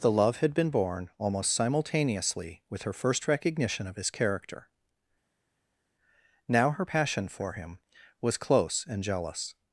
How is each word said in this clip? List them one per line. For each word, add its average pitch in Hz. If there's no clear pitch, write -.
The 120
love 107
had 147
been 165
born 92
almost 98
simultaneously 117
with 98
her 101
first -
recognition 147
of 95
his 95
character. -
Now 120
her 175
passion 147
for 95
him 85
was 117
close -
and 101
jealous. 90